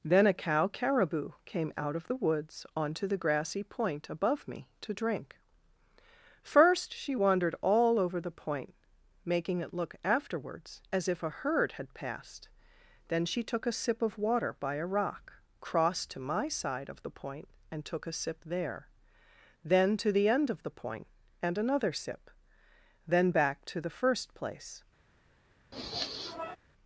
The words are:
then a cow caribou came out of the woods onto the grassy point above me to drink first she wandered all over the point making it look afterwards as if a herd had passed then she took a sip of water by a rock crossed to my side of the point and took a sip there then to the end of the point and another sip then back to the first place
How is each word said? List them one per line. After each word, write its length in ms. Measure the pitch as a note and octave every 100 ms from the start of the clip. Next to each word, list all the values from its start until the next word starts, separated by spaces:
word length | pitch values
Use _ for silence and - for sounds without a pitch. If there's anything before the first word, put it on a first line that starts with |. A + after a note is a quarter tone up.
then 220 | D#3 F#3
a 80 | G#3
cow 340 | F3+ F3 D#3 F#3+
caribou 640 | - B3+ C#4 F3 D#3 C#3+ -
came 280 | - F3+ D#3 -
out 180 | D3
of 140 | D#3+
the 100 | -
woods 500 | C4 E3 D#3 D#3 - -
onto 320 | - D3+ D#3+ F#3+
the 100 | F#3+
grassy 460 | D#3+ D3+ D#3 G3
point 460 | G#3 - G#3+ D3 -
above 380 | D3+ G#3 C#4+ -
me 200 | - C3+ _
to 120 | -
drink 440 | G3+ A3+ G#3 C3 - _ _ _ _ _ _ _ - - _
first 500 | - C#4+ E4+ F4+ -
she 220 | - -
wandered 420 | C4 G3 F#3+ F3 -
all 360 | - A3 A#3 A#3
over 220 | F3+ F3+
the 120 | E3+
point 420 | - - C#3+ - _ _ _ _ _
making 380 | - F3 E3+ F3+
it 120 | C#3+
look 220 | F3 E3 -
afterwards 800 | F#3 B3 - D#3+ C3 E3+ - - _
as 160 | F#3+ F#3
if 160 | F3
a 60 | D#3+
herd 440 | - C#4 D#4+ D3+
had 200 | - C3
passed 560 | - C3 A2+ - - - - - - - - -
then 180 | E3
she 160 | E3+ -
took 240 | A3+ A3+
a 60 | A#3+
sip 300 | - - A3+
of 160 | A3 -
water 400 | G#3 A#3+ C3+ -
by 160 | C#3
a 100 | C#3+
rock 480 | F3 G3 F#3 - - - _ _
crossed 500 | - E3+ D#3+ F#3 -
to 80 | -
my 300 | C3 E3+ D4
side 400 | - D3+ C3 C#3
of 120 | C#3
the 80 | -
point 380 | - C#3+ C#3 - - -
and 140 | D#3
took 200 | - D#3
a 80 | E3
sip 300 | D#3+ - D#3+
there 440 | D#3 F3+ D3+ G2 - _ _ _ _ - - _
then 340 | D3 F#3 F#3+ G#3+
to 140 | A3
the 160 | G3 G3+
end 220 | B3+ C#4+
of 120 | F3+
the 60 | D#3
point 380 | - A#2 A2 - _ _ _
and 160 | F3 F3+
another 340 | A#3 C#4 G3
sip 380 | C#3+ - - - - _ _ _ _ _ _ -
then 240 | F3 F#3
back 320 | E3+ C#3+ C#3
to 140 | - E3+
the 100 | D#3+
first 440 | - B3+ B3+ -
place 520 | - A#2 - - - _ _ _ _ _ _ _ _ _ - - - - - - E4 E4 F#4 _ _